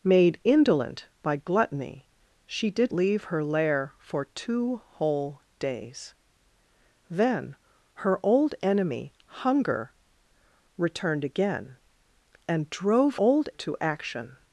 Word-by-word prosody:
Made 180 -3 +6
indolent 240 - +4
by 150 -1 0
gluttony, 140 - -1 0.4
she 220 -3 -2
did 235 +6 +1
leave 195 +5 +1
her 160 -4 -2
lair 150 -2 0
for 140 -3 -5
two 240 0 -3
whole 145 -2 -2 0.2
days. 125 -2 -7 1.0
Then 205 - 0 0.4
her 190 -2 +1
old 265 +9 +4
enemy, 190 -6 0
hunger, 260 0 0 0.9
returned 165 -3 -1
again, 145 -3 -2 0.7
and 160 -3 -1
drove 240 +8 +3
old 265 +9 +4
to - - -6
action. 130 -6 -4
175 Hz, 105 wpm, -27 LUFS, 145-225 Hz, 1.0 s, Made